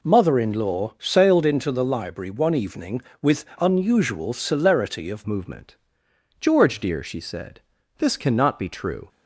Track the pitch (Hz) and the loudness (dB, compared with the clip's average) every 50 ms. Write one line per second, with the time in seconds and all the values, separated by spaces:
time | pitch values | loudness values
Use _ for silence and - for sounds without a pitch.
0 | _ 156 185 240 202 165 139 123 113 107 104 110 110 98 87 90 101 113 _ _ | _ 6 4 6 6 6 4 2 2 2 0 -2 -2 -2 -2 -2 -4 -6 _ _
1 | - - - 185 190 196 185 175 151 151 147 139 - 147 131 127 127 131 131 117 | -8 0 4 4 6 6 6 4 4 2 0 0 -2 -2 -2 -2 -2 -2 -2 -4
2 | 98 87 85 - 92 95 98 113 156 165 165 135 104 92 - 98 85 92 107 127 | -6 -8 -8 -8 -10 -8 -4 -2 0 0 0 0 -2 -4 -8 -10 -10 -8 -8 -8
3 | - - - _ - 143 151 - - - - - 175 185 185 185 185 214 240 226 | -8 -12 -16 _ 2 2 2 2 -2 -18 -6 0 0 2 2 2 2 2 2 2
4 | 165 120 101 80 80 104 123 - - - 160 143 156 190 185 131 104 98 - - | 0 0 -2 -6 -6 -6 -6 -6 -4 -4 -2 2 4 4 4 4 0 -2 -6 -8
5 | 80 87 104 104 - 110 104 98 92 - 58 55 - - _ _ _ _ _ _ | -8 -8 -10 -8 -6 -4 -4 -4 -4 -8 -14 -16 -18 -20 _ _ _ _ _ _
6 | _ _ _ _ _ _ _ _ - 311 320 302 214 131 - - - 95 82 71 | _ _ _ _ _ _ _ _ 0 2 4 4 4 2 2 -2 -4 -4 -4 -4
7 | 71 - - 85 - - - 85 78 - - - _ _ _ _ _ _ _ _ | -8 -10 -12 -12 -12 -10 -12 -12 -12 -14 -18 -20 _ _ _ _ _ _ _ _
8 | 311 269 - - - 147 117 117 135 147 - - 98 87 - - - 92 71 50 | -2 -2 -2 0 -2 0 2 2 2 0 0 -2 -8 -8 -8 -8 -6 -6 -6 -8
9 | - - _ _ _ | -12 -18 _ _ _